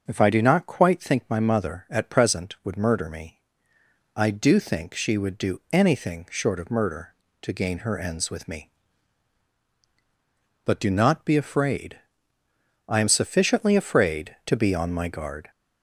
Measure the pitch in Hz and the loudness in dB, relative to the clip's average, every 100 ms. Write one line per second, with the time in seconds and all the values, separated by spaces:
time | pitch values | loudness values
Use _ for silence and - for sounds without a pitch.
0 | - - 104 110 123 170 - - 180 190 | -10 2 4 6 4 2 -2 4 4 4
1 | - 131 _ 110 110 110 85 92 _ 117 | 0 -2 _ -2 0 0 -2 -10 _ -6
2 | - - 117 85 90 - 101 95 110 107 | 0 2 2 0 -8 -10 -10 -2 0 0
3 | 78 80 80 _ _ _ _ _ _ _ | -4 -10 -16 _ _ _ _ _ _ _
4 | _ - 107 104 139 196 - 92 82 - | _ -2 -2 2 4 4 2 -6 -6 -8
5 | - 104 98 92 98 90 _ 170 196 139 | -2 -2 -2 -4 -4 -4 _ 2 4 2
6 | - 85 87 - 117 87 85 113 101 78 | -4 -10 -10 -4 -4 -4 -4 -2 -2 -4
7 | 82 _ _ _ - 98 92 87 113 92 | -16 _ _ _ -10 -4 -4 -4 -6 -6
8 | 87 82 - 85 - 80 - _ _ _ | -6 -6 -8 -8 -10 -14 -14 _ _ _
9 | _ _ _ _ _ _ _ _ _ _ | _ _ _ _ _ _ _ _ _ _
10 | _ _ _ _ _ _ - 104 104 92 | _ _ _ _ _ _ -2 0 0 2
11 | 117 160 - 151 - 143 139 98 82 - | 2 2 0 -2 0 -2 -2 -4 -8 -18
12 | _ _ _ _ _ _ _ _ - 107 | _ _ _ _ _ _ _ _ -2 0
13 | 107 - - - 190 233 214 202 - 143 | 2 0 2 2 2 0 2 0 4 4
14 | 90 78 78 - - 123 104 87 85 87 | 4 0 -10 -14 -4 0 2 2 -2 -2
15 | 85 80 73 73 - _ _ _ | -4 -6 -10 -12 -16 _ _ _